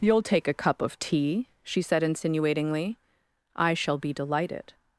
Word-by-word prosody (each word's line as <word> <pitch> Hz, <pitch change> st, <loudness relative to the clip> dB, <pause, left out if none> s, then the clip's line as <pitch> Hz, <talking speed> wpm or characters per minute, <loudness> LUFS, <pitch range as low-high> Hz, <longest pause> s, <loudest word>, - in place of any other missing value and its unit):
"You'll 220 Hz, +1 st, +6 dB
take 185 Hz, -8 st, +2 dB
a 145 Hz, -, +3 dB
cup -, -, 0 dB
of -, -, -3 dB
tea?" 165 Hz, -, 0 dB
she 185 Hz, -, -1 dB
said 165 Hz, -2 st, +2 dB
insinuatingly. 155 Hz, +4 st, 0 dB, 0.6 s
"I 170 Hz, 0 st, +3 dB
shall 145 Hz, -3 st, 0 dB
be 145 Hz, 0 st, -4 dB
delighted. 150 Hz, +5 st, -3 dB
160 Hz, 155 wpm, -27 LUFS, 150-175 Hz, 0.6 s, You'll